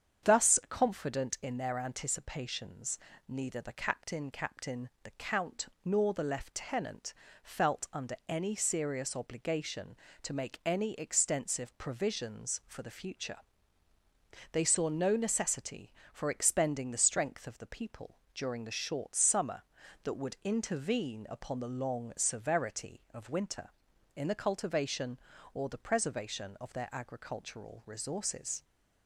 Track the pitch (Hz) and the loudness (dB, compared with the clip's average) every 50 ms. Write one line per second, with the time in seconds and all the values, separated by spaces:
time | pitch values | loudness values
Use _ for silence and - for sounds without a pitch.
0 | _ _ _ _ _ - 214 233 - - - - - _ - - 254 233 196 - | _ _ _ _ _ 8 8 10 10 8 8 6 4 _ 4 4 4 4 4 -2
1 | - 143 120 135 131 123 - - - 131 123 123 131 127 123 123 123 131 123 - | -4 -2 0 0 0 -2 -4 -4 -4 -4 -2 -2 0 0 0 0 -2 -4 -4 -4
2 | - 135 - - - - - 151 127 123 - - 120 98 92 101 110 - - - | -2 -2 -2 -2 -4 -8 -6 -6 -6 -4 -6 -6 -6 -8 -12 -8 -4 -4 -4 -4
3 | - - - - _ - 127 135 135 127 - 120 117 - - - - - - - | -8 -20 -20 -20 _ -6 -4 -4 -4 -2 -4 -4 -6 -6 -8 -2 0 0 0 0
4 | - - - 156 147 135 - - 160 - _ - - 135 127 123 123 123 _ _ | -2 -6 -6 -4 -6 -6 -4 -4 -4 -4 _ -6 -6 -6 -4 -4 -6 -8 _ _
5 | _ - - - - - - 202 175 156 - - - - _ _ _ 175 196 208 | _ -16 -14 -10 -4 0 0 0 0 0 -4 -8 -8 -8 _ _ _ 2 4 6
6 | 208 208 196 175 156 143 139 131 - - _ - - - - - 160 113 104 - | 6 4 4 2 0 0 0 -2 -4 -8 _ -8 -6 -2 -2 -2 -2 -2 -8 -10
7 | - - - - - - - - _ - - - 180 151 143 - - - - 151 | -12 -12 -12 -12 -20 -20 -20 -20 _ -12 0 4 4 4 4 2 -6 -6 -6 -6
8 | 131 120 - - _ - 165 160 180 202 220 - - - - 160 151 147 139 131 | -4 -4 -8 -8 _ -2 -2 0 0 -2 0 2 2 2 2 2 0 0 0 -2
9 | 131 - - 131 117 - - 120 _ 165 160 156 147 - - - 95 - - - | -2 -2 -4 -4 -6 -6 -10 -6 _ 0 0 0 0 -4 -6 -8 -8 -10 -14 -18
10 | - - - - - - 147 139 131 - - - _ 165 175 190 214 220 - - | -20 -20 -20 -12 -8 -4 -2 -2 -4 -4 -8 -2 _ 0 2 2 0 -2 -4 -8
11 | 160 - - - - - 156 139 120 - - - 123 - _ _ - 147 123 120 | -8 0 2 2 4 4 2 -2 0 -2 -2 -2 -2 -8 _ _ -6 -6 -2 0
12 | 190 - - - 123 110 107 110 113 123 - - _ - - - 117 120 - - | 0 0 0 -2 -6 -6 -8 -8 -4 -4 -4 -4 _ -12 -12 -10 -10 -10 -10 -8
13 | - 190 - _ - - - - - _ _ _ _ _ _ _ _ _ _ _ | -8 -8 -6 _ -8 -8 -8 -12 -14 _ _ _ _ _ _ _ _ _ _ _
14 | _ _ _ _ _ _ - - - - - 160 165 - - - 165 156 151 160 | _ _ _ _ _ _ -20 -20 -18 -2 0 2 4 6 6 4 4 2 4 4
15 | 175 190 214 226 226 214 - - 190 - - - - - - - 98 - - - | 4 4 4 4 4 2 2 2 2 2 0 0 -4 -10 -12 -12 -14 -18 -20 -20
16 | - - - - - 147 - - - - - 190 160 156 147 135 127 127 120 - | -20 -20 -8 -2 -2 -2 0 6 4 6 6 6 4 4 2 0 -2 -4 2 6
17 | - - - 196 151 127 - - - 131 - - 110 - - - 233 214 - - | 4 6 6 4 2 2 -2 -10 -14 -14 -12 -12 -12 -12 -8 -8 -8 -10 -8 -14
18 | - - - _ _ _ _ - 135 131 120 117 113 113 - - - - 165 135 | -14 -14 -14 _ _ _ _ -4 -2 -2 -2 -2 -4 -4 -4 -4 -2 -2 -2 -2
19 | 107 - - - - - - 208 131 107 98 - - _ _ - - - - - | -2 -2 2 6 6 6 6 4 2 0 -4 -8 -12 _ _ -20 -20 -20 -20 -8
20 | _ - - 127 135 127 - _ _ - 214 233 220 - 180 139 135 175 240 247 | _ -4 -4 -2 -4 -6 -6 _ _ 0 0 0 0 0 -2 -2 2 2 2 2
21 | 180 131 110 110 104 - - - - - 135 127 123 120 127 127 131 135 127 120 | 2 -2 -4 -8 -8 -10 -10 -10 -4 -4 -2 -2 -2 -4 -2 -2 0 0 0 -2
22 | 120 117 - - - - - 113 110 147 165 170 131 110 - - - - - - | -4 -6 -2 0 0 0 0 0 0 2 2 2 2 0 -4 -6 -8 -8 -14 -18
23 | _ _ - 120 110 - 139 180 208 - - - - - _ _ _ _ _ _ | _ _ -14 -12 -8 -2 -2 -2 -2 -2 -6 -10 -10 -14 _ _ _ _ _ _
24 | _ _ _ - 139 165 208 - - 208 196 - - 180 165 156 143 139 - - | _ _ _ -2 0 0 0 2 0 0 0 0 -2 0 2 2 2 2 -2 -2
25 | 135 123 123 - - - - - - - _ 131 139 135 - - _ - 214 233 | -2 -4 -6 -10 -14 -20 -20 -20 -20 -12 _ -6 -4 -4 -6 -10 _ 2 2 2
26 | - 147 107 117 107 110 - - 107 95 98 - 123 - - 127 120 - - 131 | 2 0 -2 -4 -6 -6 -6 -8 -8 -10 -10 -12 -12 -8 -6 -6 -6 -4 -6 -8
27 | 120 - 123 - - - - 104 - - - 113 104 110 107 113 - - 107 107 | -8 -8 -12 -14 -8 -8 -8 -6 -8 -10 -12 -12 -12 -12 -14 -14 -14 -12 -8 -8
28 | - - 156 202 202 - - - - - - - _ _ _ _ _ _ _ _ | -6 -4 -4 -2 -2 -4 -4 -4 -6 -6 -6 -6 _ _ _ _ _ _ _ _
29 | _ | _